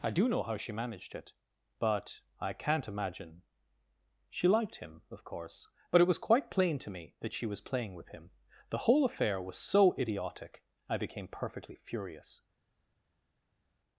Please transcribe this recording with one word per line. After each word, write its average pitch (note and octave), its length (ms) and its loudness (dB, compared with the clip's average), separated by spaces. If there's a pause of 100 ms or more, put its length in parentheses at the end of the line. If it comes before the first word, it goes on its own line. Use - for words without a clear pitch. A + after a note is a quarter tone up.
I A#2+ 60 0
do F3+ 180 2
know E3 140 2
how A2 160 -2
she - 140 -6
managed A2 420 -6
it, - 200 -10 (440)
but G#2+ 440 0 (180)
I G2 140 -4
can't D3+ 340 -2
imagine.... F#2 560 -6 (840)
She - 180 2
liked G#3+ 300 2
him, D#2+ 340 -12
of D#2+ 120 -14
course; - 480 -4 (200)
but F3 100 8
it E3+ 60 8
was E3 100 4
quite C4+ 320 2
plain F3 300 2
to - 100 -8
me F2 300 -10
that A2 140 -4
she - 120 -4
was G#2 160 -4
playing A#2 320 -4
with F2 160 -12
him. E2 220 -14 (400)
The A#2 80 -2
whole C#4 260 6
affair G2+ 360 0
was F2+ 160 -4
so G3 420 6
idiotic, G2 640 -4 (260)
I A2+ 80 0
became G2 300 -6
perfectly - 480 -8
furious. F#2 680 -8 (1600)